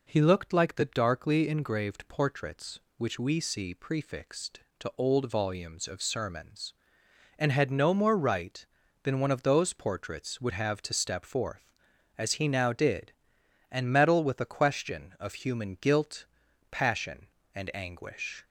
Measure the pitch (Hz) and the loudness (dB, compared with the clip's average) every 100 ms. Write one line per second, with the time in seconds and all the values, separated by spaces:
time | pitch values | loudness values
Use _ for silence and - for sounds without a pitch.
0 | _ 156 151 196 - 175 170 - 147 - | _ 4 6 6 4 2 2 2 -2 2
1 | 117 127 151 156 147 156 135 107 104 - | 2 2 0 2 2 -2 -2 -2 -2 -6
2 | - - 139 - 82 - - - _ _ | -12 -2 -2 -2 -12 -10 -14 -16 _ _
3 | 117 - 127 165 - - 92 90 - 160 | -4 -2 -2 -2 -2 -6 -6 -10 -6 -6
4 | - 76 - - - - _ _ - - | -6 -12 -12 -12 -12 -14 _ _ -10 -2
5 | 131 139 131 110 95 92 85 80 - 92 | 2 2 2 -2 -2 -4 -10 -12 -12 -6
6 | - 113 104 80 - 107 - _ _ _ | -4 -4 -6 -8 -14 -16 -16 _ _ _
7 | _ _ _ - 156 135 139 135 151 196 | _ _ _ -2 2 4 2 4 4 4
8 | 214 214 135 95 90 - - _ _ _ | 2 4 2 0 -4 -14 -20 _ _ _
9 | - 135 139 131 135 147 180 - 110 92 | -2 0 0 2 4 4 2 -2 -4 -4
10 | - 78 - - 120 92 107 104 - 110 | -8 -10 -10 -6 -4 -2 -4 -4 -4 -4
11 | - 90 - 131 95 - _ _ _ _ | -2 -4 -4 -4 -4 -8 _ _ _ _
12 | _ - 110 - 151 131 123 117 151 92 | _ -6 -4 0 0 2 0 2 2 2
13 | - _ _ _ _ _ _ 127 123 135 | -8 _ _ _ _ _ _ -4 2 6
14 | 151 170 147 123 120 - 147 - - 82 | 6 6 2 -2 -6 2 2 2 -8 -10
15 | 73 - 101 - 131 120 101 92 135 147 | -12 -10 -10 -6 -4 -4 -6 -2 2 2
16 | 151 - - _ _ _ _ - 131 107 | 0 -12 -18 _ _ _ _ 0 0 0
17 | - 73 - _ _ 98 95 98 90 90 | -8 -12 -20 _ _ -10 -8 -8 -10 -12
18 | - - - - _ | -14 -10 -10 -10 _